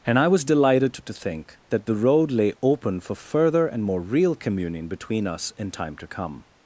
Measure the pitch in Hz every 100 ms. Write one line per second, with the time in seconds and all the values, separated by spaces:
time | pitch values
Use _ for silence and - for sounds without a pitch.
0 | - 120 160 185 139 147 139 131 131 -
1 | - - 98 80 - - _ 110 107 107
2 | 120 151 156 120 104 - 131 147 113 90
3 | - 101 - 151 160 165 160 120 104 92
4 | 87 135 180 160 120 98 85 82 82 92
5 | - 110 98 82 - - 101 - 82 76
6 | 80 - 87 67 - _